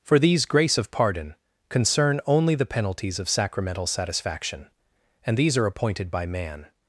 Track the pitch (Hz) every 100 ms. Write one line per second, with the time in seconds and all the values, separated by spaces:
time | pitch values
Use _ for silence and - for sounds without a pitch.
0 | - 147 165 175 - 147 160 - 110 -
1 | 113 85 76 - _ _ _ 131 113 -
2 | 147 143 - 151 165 151 131 127 101 92
3 | 98 87 92 - 101 - 95 92 90 -
4 | 87 - 95 90 - 95 - _ _ _
5 | _ _ - 113 156 127 107 - 113 95
6 | 92 90 87 90 82 73 76 _